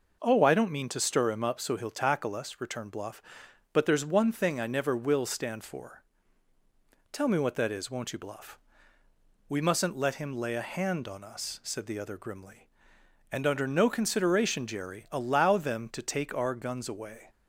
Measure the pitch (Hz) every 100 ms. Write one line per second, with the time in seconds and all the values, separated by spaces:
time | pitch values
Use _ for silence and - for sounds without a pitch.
0 | _ _ 240 247 143 170 220 143 127 123
1 | - 143 120 107 117 123 - 120 113 -
2 | 131 143 117 101 135 - 123 120 104 104
3 | 104 - - - - _ _ 156 151 151
4 | 147 190 226 220 180 139 117 135 143 120
5 | 127 143 123 - 123 110 - 67 - -
6 | _ _ _ _ _ _ _ _ _ _
7 | _ - 285 175 135 127 110 101 - 127
8 | 117 110 98 107 - - _ _ - _
9 | _ _ _ _ _ 143 160 165 180 131
10 | 139 - 147 123 117 117 113 - 190 170
11 | 113 98 101 117 - - - - 107 104
12 | 101 98 113 95 95 - _ _ _ _
13 | _ _ _ 127 143 139 135 147 226 -
14 | 214 214 180 185 226 151 117 107 92 98
15 | - 143 120 143 170 202 147 113 113 -
16 | - 143 143 147 123 123 123 123 120 101
17 | 110 113 - _